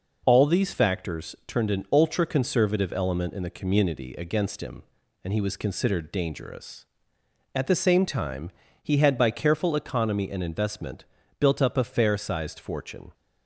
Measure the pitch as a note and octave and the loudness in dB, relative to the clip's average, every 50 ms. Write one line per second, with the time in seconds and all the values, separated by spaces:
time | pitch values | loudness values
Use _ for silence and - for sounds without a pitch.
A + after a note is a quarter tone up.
0 | _ _ _ _ - C3 B2 B2+ C#3+ D3 E3 F#3+ G3 - - - A#2+ G2 F#2 - | _ _ _ _ 4 6 6 6 6 6 4 0 0 -2 2 2 2 2 2 -2
1 | - - E2+ D#2+ D#2+ - - _ _ - - B2 A2 G#2 G#2 F#2+ - _ - D3 | -4 -6 -6 -6 -6 -10 -16 _ _ -6 -2 -2 0 2 0 -2 0 _ 4 4
2 | E3 D#3+ - - E3+ - - C#3 B2 - - B2 A2 G2+ G#2 G2 G2 F2+ - G2 | 4 4 2 -2 -2 0 0 0 0 2 2 2 2 2 2 0 0 -2 0 -2
3 | F#2 F#2 F2+ F2+ F2+ F2 - G2 F2+ E2+ _ - - F#2 G2 G#2 G2+ F2 D#2 - | -2 0 0 0 -2 -2 -4 -6 -6 -6 _ -6 -2 2 4 4 4 2 0 -4
4 | C2 B1+ - - F2 F2 - G#2+ G2+ F#2+ - - - B1+ B1 B1+ - _ _ _ | -8 -10 -10 -10 -8 -4 -2 -2 -2 -2 -4 -8 -10 -10 -10 -14 -18 _ _ _
5 | _ _ _ _ _ F#2+ G2+ A2 G2+ G2 - - - G#2 - - - A2+ G2+ E2+ | _ _ _ _ _ -2 -2 0 0 -2 -4 -2 -4 -4 -2 0 0 0 0 0
6 | D#2+ D#2 - F#2+ F2 E2 C#2+ - - G1+ G1+ G1+ - - - - _ _ _ _ | -2 -4 -4 -2 -2 -2 -4 -8 -10 -12 -14 -14 -16 -18 -20 -20 _ _ _ _
7 | _ _ _ _ _ _ _ _ _ _ _ C3 C3+ - F3+ - - F#3 F3 F3+ | _ _ _ _ _ _ _ _ _ _ _ -4 0 0 0 2 4 4 4 4
8 | F#3+ - - A#2+ E2 C#2 C2 C2+ D#2 F#2 _ _ _ _ _ _ _ - D3 C#3+ | 2 0 -2 -4 -2 -2 -4 -6 -8 -10 _ _ _ _ _ _ _ 0 2 4
9 | D3+ C#3+ C3 B2 B2 A2+ - - - D3+ D#3 - - F3 D3 D3+ - - - B2 | 4 4 4 4 2 2 2 2 2 2 2 2 0 -2 -2 -2 -4 -2 -2 -2
10 | A2+ A2 G#2 G2+ G2 - - F#2 F2+ E2+ E2 G2+ G#2+ G#2+ - - D#2+ C2+ C2 B1+ | 0 0 0 0 -2 -2 -2 -4 -4 -4 -2 -2 -4 -4 -4 -8 -10 -10 -10 -12
11 | - _ _ _ _ _ _ _ C#3+ C#3 C3+ - C#3+ B2 - C3+ A#2+ - - B2+ | -16 _ _ _ _ _ _ _ 2 2 2 2 0 0 0 -2 -4 -2 0 0
12 | A2+ G#2+ G#2 G2 - - F#2+ D#2+ D#2+ D2+ - - - - F2 D2 - - - - | 2 2 0 -2 -4 -6 -4 -4 -4 -6 -10 -12 -10 -8 -8 -8 -8 -10 -16 -16
13 | G1+ - _ _ _ _ _ _ _ | -16 -18 _ _ _ _ _ _ _